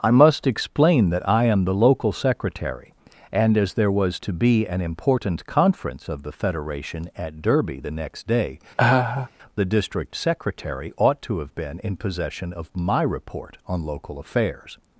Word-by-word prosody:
I 110 - +5
must 145 +4 +7
explain 135 - +4
that 90 +2 -2
I 110 +3 +5
am 105 -5 +4
the 95 +1 0
local 115 +1 +5
secretary, - - -3 0.4
and 110 0 +4
as 100 -3 +1
there 105 -3 +3
was 95 -3 0
to 100 - -5
be 110 +5 +3
an 90 -1 -3
important 90 - -1
conference 65 - +1
of 70 - -6
the 75 - -8
Federation 80 -1 -5
at 80 -1 -9
Derby 65 - +1
the 70 - -8
next 80 0 -8
day, 115 - 0 0.9
the 100 - +1
District 100 +1 -2
Secretary - - -3
ought - - +3
to - - -4
have - - -8
been 80 -1 -7
in 100 -3 -5
possession 90 -2 -5
of 85 -2 -11
my 90 -1 +1
report - - -6
on 90 -3 -3
local 75 -2 -8
affairs. - - -3
95 Hz, 165 wpm, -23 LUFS, 80-110 Hz, 0.9 s, must